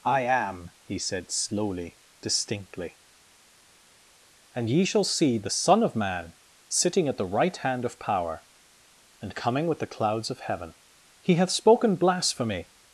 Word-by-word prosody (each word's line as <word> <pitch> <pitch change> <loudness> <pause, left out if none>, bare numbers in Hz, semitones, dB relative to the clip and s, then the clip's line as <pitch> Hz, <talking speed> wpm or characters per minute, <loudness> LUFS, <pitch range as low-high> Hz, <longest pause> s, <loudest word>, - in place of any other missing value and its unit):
"I 135 - +3
am," 95 -9 -1
he - - -7
said - - -4
slowly, 95 -5 -3 0.2
distinctly. 100 -2 -3 1.6
"And 120 -2 -3
ye 160 +11 +3
shall 195 +2 +2
see 135 -11 +2
the 105 - -7
Son 190 +7 +5
of 200 - 0
man 90 -6 -4 0.3
sitting 180 -5 +3
at - - -4
the 100 - -3
right 175 - +1
hand 130 -2 -3
of 120 -1 -6
power, 80 -2 -3 0.8
and - - -11
coming 140 +8 -1
with 155 - -1
the - - -7
clouds 110 +2 -2
of 130 0 -8
heaven." 85 -3 -7 0.5
"He 185 - +3
hath 185 +1 +2
spoken 220 -2 +5
blasphemy!" 135 - +1
125 Hz, 150 wpm, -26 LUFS, -, 1.6 s, Son